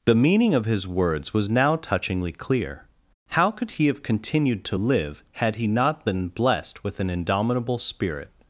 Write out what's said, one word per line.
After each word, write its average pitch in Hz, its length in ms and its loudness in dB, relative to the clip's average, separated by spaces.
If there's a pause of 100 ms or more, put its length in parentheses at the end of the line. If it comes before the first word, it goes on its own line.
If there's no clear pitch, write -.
The 117 100 6
meaning 185 400 4
of 113 100 2
his 107 220 0
words 87 460 -2
was 104 160 0
now 131 260 4
touchingly 92 560 -2
clear. 80 560 -4 (420)
How 185 220 2
could 220 200 -8
he 151 160 2
have - 140 -2
continued 120 640 0
to 98 120 -2
live 92 480 -2 (100)
had 110 220 0
he 110 120 -2
not 127 360 0
been 92 240 0
blessed 110 560 -2
with 101 160 -6
an 92 100 0
indomitable 110 680 0
spirit 80 540 -6 (180)